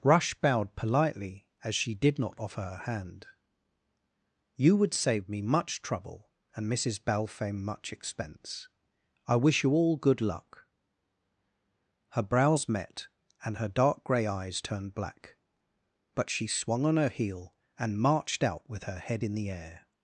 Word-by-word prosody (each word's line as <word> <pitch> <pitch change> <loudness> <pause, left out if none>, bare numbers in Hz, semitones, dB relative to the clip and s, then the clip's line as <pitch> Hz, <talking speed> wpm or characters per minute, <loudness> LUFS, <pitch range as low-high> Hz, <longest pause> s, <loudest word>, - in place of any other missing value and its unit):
Rush 155 +5 +6
bowed 115 -8 +1
politely, 110 -6 0
as 110 -2 -3
she 115 - +1
did 145 +8 +3
not 130 -6 -2
offer 110 0 -7
her 95 -2 -8
hand. 105 -7 -7 1.3
"You 150 +9 +7
would 205 -2 +3
save 105 -7 +1
me 105 0 -5
much 105 - 0
trouble - - -7 0.2
and 110 -1 -4
Missus 120 -3 0
Balfame 105 -1 -3
much 105 +1 -7
expense. - - -9 0.6
I 120 - +4
wish 145 +5 +5
you 135 - +3
all 165 +1 +4
good 135 -3 +3
luck." 105 -7 -5 1.4
Her - - 0
brows 140 +7 +4
met 105 -4 -4 0.4
and 110 -2 -5
her 110 -1 -2
dark 130 +8 +2
grey 125 -4 +2
eyes 95 -3 -3
turned 100 -2 -6
black, - - -9 0.8
but - - -1
she 110 - -1
swung 115 +5 0
on 160 +1 +4
her 145 -5 +3
heel 95 -5 -5 0.2
and 110 -3 -2
marched 145 +4 +2
out - - -1
with 105 -5 -9
her 95 -3 -8
head 115 +5 -4
in 105 -2 -2
the 105 -2 -3
air. 85 -2 -12
110 Hz, 155 wpm, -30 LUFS, 100-135 Hz, 1.4 s, You